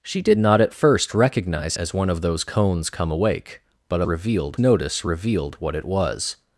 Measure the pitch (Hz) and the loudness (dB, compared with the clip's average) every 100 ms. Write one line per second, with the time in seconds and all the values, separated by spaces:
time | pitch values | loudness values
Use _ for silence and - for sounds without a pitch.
0 | - 196 - 107 107 107 110 - 151 131 | -6 -2 2 4 6 4 4 4 4 4
1 | - 104 127 - 90 78 78 - 92 95 | 0 2 2 2 -4 -4 -4 -6 -4 -2
2 | 92 85 85 82 - - 101 87 80 - | 0 0 0 -2 -2 0 2 0 -4 -4
3 | 85 78 107 - - - _ _ _ 87 | -4 0 0 -2 -8 -20 _ _ _ -2
4 | 85 82 104 104 73 - 127 104 73 - | 0 -2 0 -2 -2 0 2 2 0 -4
5 | 87 82 110 98 73 - 78 76 - 95 | -4 -2 0 -2 -2 -6 -4 -4 -2 -2
6 | 80 52 - - _ | -2 -4 -8 -10 _